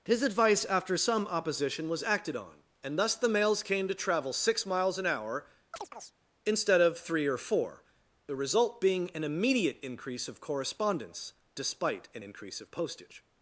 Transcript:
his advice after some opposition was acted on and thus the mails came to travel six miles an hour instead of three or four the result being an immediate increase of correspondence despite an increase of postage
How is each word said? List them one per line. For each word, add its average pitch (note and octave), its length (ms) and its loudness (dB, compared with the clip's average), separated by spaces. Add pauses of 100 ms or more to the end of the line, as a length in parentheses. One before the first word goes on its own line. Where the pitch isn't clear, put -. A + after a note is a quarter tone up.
his A3+ 200 2
advice G#3+ 420 4
after F#3 320 0
some G#3+ 320 2
opposition D#3+ 640 -2
was D#3+ 160 -2
acted F#3+ 320 0
on F#2+ 220 -10 (260)
and D3 160 -2
thus A3 160 2
the A#3+ 140 2
mails G#3 340 2
came G3 240 0
to F#3+ 80 -2
travel D#3 360 0
six - 320 0
miles F#3 360 0
an F#3 80 -2
hour B2 400 -2 (960)
instead G#3 340 4
of E3+ 180 6
three D#3 300 -2
or C3 100 0
four A#2 440 -2 (460)
the C#3+ 80 -6
result C#3 460 0
being F#3 300 2
an D#3 120 -6
immediate F#3 600 2
increase B2 440 -8
of A#2+ 140 -12
correspondence C#3 920 -4 (200)
despite C3 600 -4
an A2 80 -12
increase G2+ 400 -12
of G#2 100 -18
postage - 540 -8 (160)